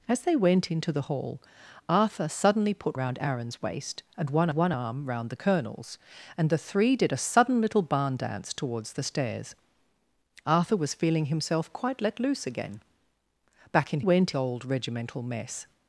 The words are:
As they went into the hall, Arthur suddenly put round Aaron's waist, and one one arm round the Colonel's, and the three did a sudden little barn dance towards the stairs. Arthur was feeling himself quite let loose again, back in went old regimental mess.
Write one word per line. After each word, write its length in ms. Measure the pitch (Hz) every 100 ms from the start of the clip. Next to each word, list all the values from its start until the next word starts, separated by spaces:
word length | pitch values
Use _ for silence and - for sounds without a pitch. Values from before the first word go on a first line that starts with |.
| -
As 140 | 240
they 140 | -
went 360 | 311 180 185 -
into 200 | 165 160
the 120 | 147
hall, 360 | 131 139 131 127 _ - - - -
Arthur 400 | 180 214 - 156
suddenly 460 | - 196 208 208
put 260 | 196 -
round 240 | 135 131 127
Aaron's 440 | 143 127 117 -
waist, 400 | 104 139 - - _ -
and 120 | 147
one 180 | 151 170
one 180 | 156 180
arm 340 | 127 120 127
round 260 | 139 120 117
the 60 | -
Colonel's, 640 | 202 185 110 - - - - - - -
and 140 | 156
the 80 | 160
three 380 | - 196 226 262
did 160 | 180
a 40 | -
sudden 440 | - - 247 247
little 220 | 220 214
barn 340 | 160 139 139 131
dance 360 | 120 101 -
towards 420 | - 139 117 110
the 80 | -
stairs. 520 | 131 - 123 104 - - _ _ _ _ _ _ _ - -
Arthur 300 | 165 170 214
was 180 | 147
feeling 320 | - 165 160 147
himself 460 | 156 - 160 160
quite 280 | - 254 262
let 200 | 220 -
loose 260 | 262 277 -
again, 360 | 117 110 107 _ _ _ _ _ _ _ _ -
back 200 | 160 143
in 80 | 151
went 360 | 185 180 185 143
old 300 | 131 123 127
regimental 560 | 131 120 117 117 135
mess. 440 | 120 117 113 - - _